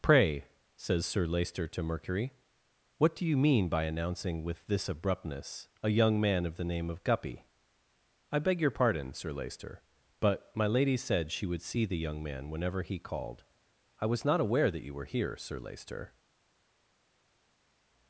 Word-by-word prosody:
"Pray," 100 - +7 0.3
says 85 -2 0
Sir 90 -5 +1
Leicester 85 0 -1
to 85 +2 -5
Mercury, 90 +9 -3 0.6
"what 160 +2 +5
do - - -5
you 160 -4 +3
mean 130 - +5
by 80 -1 +1
announcing 85 +1 -3
with 85 0 -6
this 100 -1 0
abruptness 80 -5 -4
a 110 - +2
young 110 0 +5
man 95 -5 +3
of 85 0 -8
the 90 - -3
name 85 -1 -2
of 85 +2 -7
Guppy?" - - 0 0.9
"I 150 - +3
beg 180 +3 +2
your 150 -4 +4
pardon, 105 - +2
Sir - - -6
Leicester, - - -8 0.4
but - - +1
my 110 -1 +3
Lady 130 +5 +4
said 85 - 0
she 100 - -2
would 85 -2 -2
see 115 +6 -1
the 95 -5 -2
young 75 -1 -4
man 70 -1 -7
whenever 90 +4 -2
he 95 -1 -5
called. - - -8 0.6
I 110 - 0
was 120 +1 0
not - - +4
aware - - +4
that - - -7
you 70 +1 -9
were 70 0 -6
here, - - -2
Sir - - -8
Leicester." - - -11
90 Hz, 170 wpm, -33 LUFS, 80-110 Hz, 0.9 s, Pray